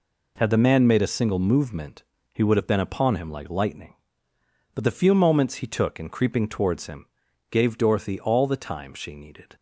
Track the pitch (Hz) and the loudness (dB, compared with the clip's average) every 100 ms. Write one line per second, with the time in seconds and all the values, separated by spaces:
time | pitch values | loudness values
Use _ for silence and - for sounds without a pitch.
0 | _ _ _ - 110 110 127 135 123 110 | _ _ _ -2 2 4 4 6 6 4
1 | 98 - 117 92 95 135 135 85 73 - | 2 0 0 0 2 2 0 -6 -10 -16
2 | _ _ _ - 107 104 - 101 92 - | _ _ _ -2 2 2 2 -2 -2 -2
3 | 135 95 80 76 73 85 104 - 80 _ | 0 0 -6 -10 -8 -4 -4 -4 -20 _
4 | _ _ _ _ _ _ _ - 113 - | _ _ _ _ _ _ _ -4 -4 2
5 | 185 196 170 156 131 - 123 - 98 - | 2 4 4 4 0 -4 -8 -2 -4 -4
6 | 82 - 127 120 110 - 98 82 - 73 | -12 -4 -2 0 -4 -2 -2 -2 -8 -14
7 | - _ _ _ _ 117 120 110 110 107 | -18 _ _ _ _ 0 0 2 0 0
8 | - 95 - 117 135 135 - 76 69 - | -2 -6 -2 0 0 -4 -6 -10 -10 -14
9 | - 73 73 - - - | -14 -14 -18 -20 -20 -20